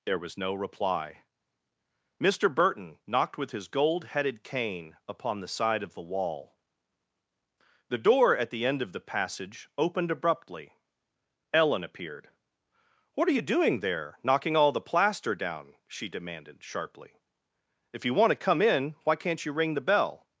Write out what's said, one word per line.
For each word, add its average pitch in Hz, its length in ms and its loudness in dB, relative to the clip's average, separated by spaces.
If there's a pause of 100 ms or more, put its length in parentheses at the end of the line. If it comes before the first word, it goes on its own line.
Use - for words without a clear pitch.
There 95 140 0
was 85 180 -10
no 95 160 -4
reply. 92 640 -4 (1000)
Mister 190 300 2
Burton 123 560 0
knocked 127 320 0
with 139 140 -4
his 101 160 -6
gold 156 380 0
headed 139 380 -4
cane 92 520 -6 (120)
upon 104 340 -6
the 90 60 -8
side 110 360 0
of 87 100 -10
the 98 80 -10
wall. 85 540 -6 (1300)
The 123 100 -2
door 214 360 6
at 117 140 -2
the 117 160 -4
end 135 160 2
of 185 120 -6
the 117 60 -8
passage 98 760 -6
opened 170 320 0
abruptly. 143 640 -4 (800)
Ellen 147 300 4
appeared. 78 460 -12 (840)
"What 320 140 2
are 285 100 2
you 226 60 0
doing 190 380 2
there, 85 420 -4
knocking 139 320 2
all 147 160 6
the 143 100 -2
plaster 175 540 0
down?" 80 400 -6 (120)
she - 220 -10
demanded, 82 540 -10
sharply. - 540 -10 (760)
"If 117 100 -10
you 127 120 0
want 202 160 6
to - 140 -2
come 165 160 4
in, 156 420 2
why 160 120 4
can't 165 300 -4
you 151 60 -4
ring 160 240 0
the 131 100 -2
bell? 123 400 0 (140)